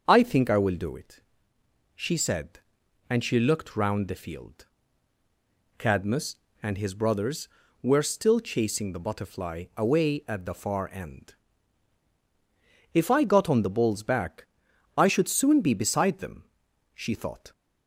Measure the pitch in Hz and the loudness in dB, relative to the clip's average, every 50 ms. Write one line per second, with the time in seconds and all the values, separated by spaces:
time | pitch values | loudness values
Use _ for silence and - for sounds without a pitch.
0 | _ - 190 240 240 240 - 139 127 - 104 104 98 95 92 82 87 76 65 69 | _ 8 8 8 6 6 2 2 2 4 4 4 4 2 0 -2 -6 -8 -8 -10
1 | - _ - _ _ _ _ _ _ _ _ _ _ _ _ _ _ _ _ - | -16 _ -20 _ _ _ _ _ _ _ _ _ _ _ _ _ _ _ _ -10
2 | - - 175 151 - - 101 82 73 - _ - _ _ _ _ _ _ _ _ | -4 -4 -2 -2 0 -2 -2 -4 -6 -10 _ -20 _ _ _ _ _ _ _ _
3 | _ _ 123 120 120 - 127 117 117 135 160 156 - - - 107 104 101 101 104 | _ _ -2 -2 0 2 2 2 4 2 0 0 -2 -8 -2 -2 0 0 0 0
4 | 101 90 92 - - 90 78 65 62 55 - - - _ _ _ _ _ _ _ | -2 -4 -6 -10 -10 -12 -12 -12 -14 -18 -20 -20 -20 _ _ _ _ _ _ _
5 | _ _ _ _ _ _ _ _ _ _ _ _ _ _ _ _ - 120 101 98 | _ _ _ _ _ _ _ _ _ _ _ _ _ _ _ _ 0 0 0 0
6 | 98 104 113 156 - - - _ _ _ _ _ - 107 101 92 107 98 95 104 | 0 -2 -4 -4 -4 -8 -12 _ _ _ _ _ -8 -6 -6 -4 -6 -8 -6 -2
7 | 110 110 110 101 101 123 151 - - _ _ _ _ _ _ _ - 120 139 147 | -2 -2 -2 -2 -4 -6 -6 -8 -12 _ _ _ _ _ _ _ 0 2 2 2
8 | 147 - - - - 220 226 233 226 - - 127 113 104 - - 107 98 87 87 | 2 -2 -6 0 2 2 2 2 0 -4 -2 -2 -2 -2 -2 -4 -6 -6 -8 -6
9 | 87 107 107 - 104 - - - 90 85 82 85 87 - _ - 110 113 147 165 | -6 -8 -8 -8 -10 -12 -8 -8 -8 -8 -8 -10 -12 -12 _ -4 0 2 2 2
10 | 160 151 147 147 - - 110 95 90 92 85 - - 104 101 98 95 - - 95 | 2 0 -2 -4 -6 -8 -8 -8 -8 -10 -10 -8 -6 -4 -4 -4 -6 -6 -10 -12
11 | 90 76 65 - - - - _ _ _ _ _ _ _ _ _ _ _ _ _ | -12 -12 -14 -18 -20 -20 -20 _ _ _ _ _ _ _ _ _ _ _ _ _
12 | _ _ _ _ _ _ _ _ _ _ _ _ _ _ _ _ _ _ _ 170 | _ _ _ _ _ _ _ _ _ _ _ _ _ _ _ _ _ _ _ 0
13 | 165 - 247 302 294 196 202 196 185 170 143 117 101 95 95 117 117 113 104 98 | 2 4 2 2 4 4 4 4 4 4 2 2 2 2 0 2 2 2 0 -2
14 | 107 - 131 117 92 - _ - - _ _ _ _ _ _ _ _ _ _ - | -2 -2 -2 -2 -2 -6 _ -16 -20 _ _ _ _ _ _ _ _ _ _ 2
15 | 165 196 - - 180 - - - - 277 302 294 190 147 113 95 110 - - 151 | 2 4 4 2 0 0 0 0 2 4 4 4 4 2 0 2 0 0 0 2
16 | 170 196 - - - 62 53 - - _ _ _ _ _ _ _ _ _ _ - | 0 0 0 -4 -10 -12 -12 -16 -20 _ _ _ _ _ _ _ _ _ _ -10
17 | - - 107 - - 80 - - _ - _ _ _ _ _ _ _ | -6 -6 -6 -4 -6 -8 -8 -10 _ -20 _ _ _ _ _ _ _